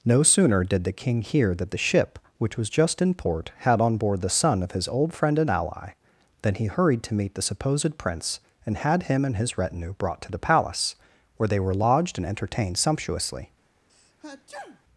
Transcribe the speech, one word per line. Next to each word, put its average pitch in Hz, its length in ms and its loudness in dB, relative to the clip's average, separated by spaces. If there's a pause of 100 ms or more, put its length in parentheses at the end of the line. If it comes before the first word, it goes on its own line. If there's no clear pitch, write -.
No 120 200 6
sooner 127 400 6
did 92 200 0
the 92 80 0
king 117 300 -2
hear 107 320 2
that 87 160 -4
the 87 80 -6
ship - 400 0 (220)
which 113 180 -2
was 110 140 -4
just - 320 2
in 180 100 2
port 82 460 -4
had 120 200 4
on 113 180 4
board 101 240 0
the 90 80 -2
son 104 340 2
of 87 100 -6
his 92 160 -4
old 151 240 -2
friend 151 260 2
and 156 120 2
ally 85 440 -4 (460)
than 104 140 0
he 110 120 -2
hurried 135 360 2
to - 120 -6
meet 101 200 -2
the 95 80 -6
supposed 143 560 -2
prince, - 420 -6 (260)
and 104 120 -2
had 170 260 0
him 135 220 0
and 131 100 -2
his 113 220 -2
retinue 87 340 -4
brought 92 300 -4
to - 100 -12
the - 60 -8
palace, - 580 0 (400)
where 110 120 2
they 101 120 2
were 95 140 0
lodged 123 420 2
and 90 100 -2
entertained 98 520 -4
sumptuously. - 720 -2 (1500)